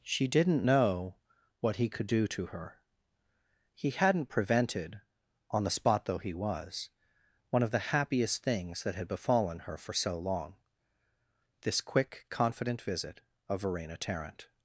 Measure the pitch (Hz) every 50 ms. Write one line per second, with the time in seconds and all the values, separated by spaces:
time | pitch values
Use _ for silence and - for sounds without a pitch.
0 | _ - - - 139 131 - 156 170 180 170 131 92 127 135 139 123 104 92 90
1 | 90 92 - _ _ _ _ _ _ _ _ _ - 113 104 107 120 110 - -
2 | 117 101 117 110 110 101 - - 90 - - 85 80 80 - _ _ _ _ _
3 | _ _ _ _ _ _ _ _ _ _ _ _ _ _ _ - - 143 - -
4 | 190 190 185 175 139 - - 117 101 - 117 120 123 - - 101 82 80 104 101
5 | _ _ _ _ _ _ _ _ _ _ - 107 101 95 - - _ 120 107 107
6 | _ - 92 92 - 101 82 87 101 107 92 - 78 - - - - - _ _
7 | _ _ _ _ _ _ _ _ _ _ - 123 120 110 110 110 - - - 147
8 | 143 - 139 127 117 - - - - 135 120 98 90 87 87 - - 101 90 95
9 | 92 - 95 - - - 123 117 104 87 82 87 - - 82 - - - - -
10 | - 98 87 85 85 95 95 87 78 78 92 _ _ _ _ _ _ _ _ _
11 | _ _ _ _ _ _ _ _ _ _ _ _ - 110 - - - - - 135
12 | 135 _ - - - _ - - 120 117 - - 117 123 120 117 - - 92 80
13 | - 78 - - _ _ _ _ _ - 98 95 101 95 90 85 82 78 82 -
14 | - - 95 82 78 76 - - - _ _ _